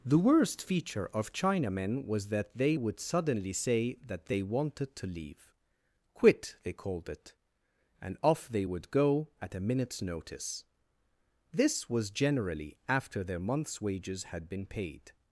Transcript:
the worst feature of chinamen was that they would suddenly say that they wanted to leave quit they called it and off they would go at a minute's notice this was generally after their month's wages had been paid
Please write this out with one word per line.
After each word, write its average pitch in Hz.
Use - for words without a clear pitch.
the 127
worst 269
feature 147
of 107
chinamen 120
was 104
that 104
they 143
would 117
suddenly 127
say 120
that 101
they 101
wanted 135
to -
leave 80
quit -
they -
called 92
it -
and 95
off 156
they 104
would 90
go 143
at 95
a 95
minute's 123
notice 82
this 254
was 113
generally 95
after 131
their 90
month's 131
wages 95
had 85
been 95
paid -